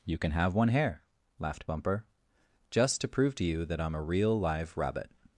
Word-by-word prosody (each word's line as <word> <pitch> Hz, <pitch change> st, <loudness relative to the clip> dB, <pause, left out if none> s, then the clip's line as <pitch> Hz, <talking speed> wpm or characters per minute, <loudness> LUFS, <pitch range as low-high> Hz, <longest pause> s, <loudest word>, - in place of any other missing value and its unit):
"You 80 Hz, -2 st, -2 dB
can 85 Hz, -, -1 dB
have 85 Hz, +3 st, +2 dB
one 115 Hz, +3 st, +5 dB
hair," 135 Hz, 0 st, +2 dB, 0.4 s
laughed 75 Hz, 0 st, -6 dB
Bumper, 95 Hz, +7 st, -2 dB, 0.7 s
"just -, -, +4 dB
to -, -, 0 dB
prove 135 Hz, +1 st, +2 dB
to 110 Hz, -, -3 dB
you 85 Hz, -1 st, -1 dB
that 85 Hz, 0 st, -4 dB
I'm 80 Hz, -1 st, -2 dB
a 75 Hz, -, -4 dB
real 105 Hz, +7 st, +2 dB
live 80 Hz, -2 st, -2 dB
rabbit." -, -, -3 dB
85 Hz, 200 wpm, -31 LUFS, 80-110 Hz, 0.7 s, one